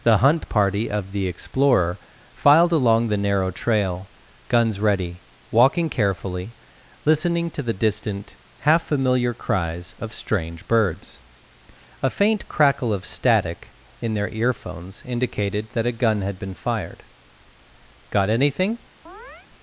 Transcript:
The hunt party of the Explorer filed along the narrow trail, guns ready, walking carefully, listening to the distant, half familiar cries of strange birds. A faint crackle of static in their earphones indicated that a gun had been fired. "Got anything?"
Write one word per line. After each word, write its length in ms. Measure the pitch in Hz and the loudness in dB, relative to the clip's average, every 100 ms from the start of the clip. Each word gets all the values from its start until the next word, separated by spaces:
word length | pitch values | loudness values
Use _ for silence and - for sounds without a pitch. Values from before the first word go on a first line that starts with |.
The 140 | 120 104 | 4 4
hunt 320 | 127 160 - | 4 2 -2
party 400 | 107 98 98 113 | 0 2 0 -2
of 220 | 104 95 | -4 -4
the 160 | 98 92 | -2 -2
Explorer 720 | - - 131 139 110 85 90 - - - | -4 -8 0 4 4 2 -4 -12 -20 -20
filed 400 | - 143 156 170 | 0 4 4 4
along 360 | 160 123 113 117 | 2 4 2 2
the 100 | 104 | 0
narrow 320 | 101 101 92 | 2 2 0
trail, 580 | - - 107 95 90 98 - - - - | -2 0 0 0 -4 -10 -20 -20 -20 -2
guns 320 | 120 113 98 | 0 2 0
ready, 420 | 107 98 90 87 - - - | 0 2 -2 -6 -16 -20 -2
walking 380 | 110 135 - 165 | 4 4 2 -2
carefully, 680 | - 101 95 95 90 95 - - - - - | 0 0 0 -4 -4 -6 -12 -20 -20 -20 -4
listening 460 | 143 156 170 170 170 | 0 2 0 -2 -4
to 100 | - | -4
the 120 | 120 | -4
distant, 600 | 101 110 - - 98 - - _ - | 0 0 0 -6 -6 -10 -20 _ -4
half 200 | 147 165 | 2 2
familiar 540 | - 143 131 127 123 | 0 0 2 2 0
cries 640 | 113 - 101 82 85 87 - | -4 0 0 0 -4 -8 -8
of 140 | 113 | -8
strange 520 | - - 98 82 82 - | -6 -2 -2 -2 -8 0
birds. 500 | 117 98 76 - - - - - - - - - - | 2 2 -2 -12 -16 -20 -20 -20 -20 -20 -20 -20 -4
A 80 | 131 | -4
faint 380 | - 208 220 - | 2 0 0 -4
crackle 460 | - 147 - 120 | 2 2 2 -2
of 120 | 101 | -2
static 680 | - - 127 113 85 87 - - - - | -4 -2 2 2 2 -8 -12 -20 -20 -8
in 140 | 117 | -4
their 160 | 107 104 | -2 -2
earphones 760 | 110 120 120 - 85 90 - | 0 0 0 -6 -8 -8 -10
indicated 640 | 127 120 120 - 101 104 107 | -6 -4 -2 -2 -2 -2 -4
that 140 | 120 117 | -4 -4
a 40 | |
gun 300 | 117 113 107 | 0 0 0
had 180 | 98 92 | -2 -4
been 140 | 98 | -8
fired. 500 | 92 131 113 87 - - - - - - - - - - - - | -6 -4 -4 -4 -10 -20 -20 -20 -20 -20 -20 -20 -20 -20 -20 -4
"Got 200 | 104 98 | 0 2
anything?" 500 | 117 143 - 190 233 - _ 330 392 494 659 762 - | 2 0 0 -4 -4 -10 _ -18 -16 -16 -18 -20 -20